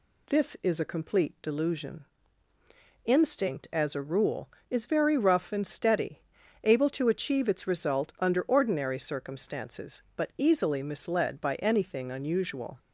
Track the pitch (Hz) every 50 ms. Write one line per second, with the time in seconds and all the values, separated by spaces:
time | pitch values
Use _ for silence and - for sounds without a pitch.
0 | _ _ _ _ _ - 277 311 285 - - - - 180 165 160 156 - - 165
1 | 160 - - 196 165 - - _ - 156 147 147 160 170 170 151 151 - 135 147
2 | 143 _ _ _ _ _ _ _ _ _ _ _ _ _ - _ _ _ _ _
3 | _ 226 247 311 320 - - - 196 185 135 - - - - 160 151 147 - 143
4 | 139 147 160 202 220 160 117 - - _ _ _ _ _ 277 240 - - 311 302
5 | 302 302 311 269 208 190 180 180 - - 214 208 202 - - - - 220 220 185
6 | 135 - - _ _ _ _ _ _ - _ _ - 214 226 240 285 285 - -
7 | 262 233 220 - - - 277 269 262 214 185 - - 190 175 160 - 151 139 139
8 | 147 - _ - 185 185 180 180 - - 247 277 277 233 185 147 139 131 131 127
9 | - - 151 131 _ - 139 131 - - 156 135 110 - - - - - - -
10 | _ _ _ - 165 - _ - 269 311 330 - 202 156 147 135 135 147 147 -
11 | - - 170 180 151 - 131 139 - 139 135 - - 214 226 220 185 - - 131
12 | 127 127 127 131 139 151 165 190 185 180 - 131 117 - - - _ _